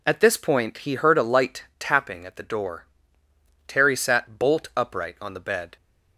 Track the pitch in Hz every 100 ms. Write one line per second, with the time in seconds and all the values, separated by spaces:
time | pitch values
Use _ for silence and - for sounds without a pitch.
0 | - 156 226 - - 135 113 - 147 131
1 | 156 160 117 127 131 - - _ - 143
2 | - 90 90 - 98 110 98 85 _ _
3 | _ _ _ _ _ _ - 139 139 127
4 | - 120 - 110 131 156 - - 120 98
5 | 85 - 101 92 92 95 85 - _ _
6 | _